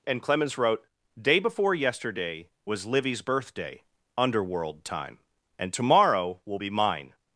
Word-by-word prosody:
And 125 -3 -2
Clemens 145 0 +1
wrote: 115 -3 +1 0.4
Day - - +6
before 205 -2 +1
yesterday 120 - -3 0.2
was 105 -2 -5
Livy's 130 -2 0
birthday 130 +6 -4 0.3
(underworld 90 -11 -1
time) - - -7 0.4
and 90 0 -5
tomorrow 95 - +5
will 100 -1 -6
be 100 0 -5
mine. 100 -11 -1
110 Hz, 130 wpm, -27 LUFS, 90-135 Hz, 0.4 s, Day